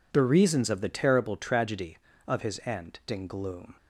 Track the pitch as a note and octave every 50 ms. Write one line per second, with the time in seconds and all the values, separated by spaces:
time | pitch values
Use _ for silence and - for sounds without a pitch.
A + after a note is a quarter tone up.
0 | _ _ - D3 C3 B2 C#3 F3 G#3 F3+ D#3 C3+ A#2 A2+ G#2+ F#2 G#2 F#2 - -
1 | - C#3 C3 B2+ A#2+ A2 G2+ - - - B2+ A#2+ A#2 G#2+ G#2+ F#2+ F#2 E2 E2 _
2 | _ _ _ _ _ - C3 A#2+ - A2 F#2+ - - B2 A2+ F#2 E2+ - - -
3 | _ - A#2 F#2+ F#2+ F#2 - G2 G2 F#2+ F2+ F2 G2+ - - _ _